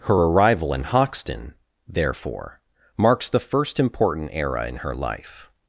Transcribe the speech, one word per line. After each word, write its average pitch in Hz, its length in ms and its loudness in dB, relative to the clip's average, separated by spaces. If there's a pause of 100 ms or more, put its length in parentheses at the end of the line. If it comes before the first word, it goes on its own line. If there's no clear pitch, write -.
Her 107 100 4
arrival 87 580 4
in 67 120 -2
Hoxton, 127 680 -2 (320)
therefore, 64 720 -6 (360)
marks 113 320 2
the 123 120 0
first - 380 -2
important 87 540 0
era 65 340 -4
in 62 100 -10
her - 180 -8
life. 60 560 -8 (180)